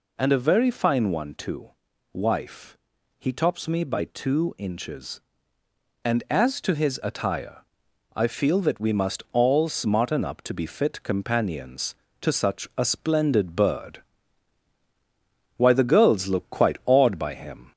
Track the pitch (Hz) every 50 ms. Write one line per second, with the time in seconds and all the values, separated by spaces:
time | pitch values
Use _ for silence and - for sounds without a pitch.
0 | _ _ _ - 127 139 139 127 123 147 175 220 262 254 233 - - 175 143 127
1 | 113 98 85 80 76 73 73 - - - 82 65 55 - _ _ _ _ _ _
2 | _ _ _ 95 98 113 104 78 73 71 - - - - - _ _ _ _ _
3 | _ _ _ _ - 131 127 - 160 175 175 - - 160 165 170 170 139 120 107
4 | 87 - _ - - 135 135 151 170 170 - - 101 92 90 90 - - 76 67
5 | 65 - - - _ _ _ _ _ _ _ _ _ _ _ _ _ _ _ _
6 | _ 120 117 120 - _ 127 165 226 269 262 - - - 160 147 156 143 131 -
7 | - 104 - - - 101 87 73 58 - - - _ _ _ _ _ _ _ _
8 | _ _ _ - 117 117 - - 143 143 170 202 185 156 110 101 107 110 107 101
9 | 95 95 - - - _ - 120 120 127 139 151 160 160 - - - 110 104 110
10 | 120 - 151 143 92 71 69 - _ - 95 87 82 82 - - 143 151 - -
11 | _ - 101 98 98 - 120 117 110 92 80 69 64 64 - 127 - - - _
12 | _ _ _ _ - 160 143 - - 98 98 - - - _ - 123 - - _
13 | _ 160 156 156 156 151 131 110 95 87 82 98 104 90 69 64 - - - -
14 | _ _ _ _ _ _ _ _ _ _ _ _ _ _ _ _ _ _ _ _
15 | _ _ _ _ _ _ _ _ _ _ _ - 120 127 127 123 127 120 151 202
16 | 233 175 113 92 92 98 95 90 - _ - - 120 90 76 - _ - 127 139
17 | 139 117 98 80 76 73 67 65 73 73 65 60 62 - _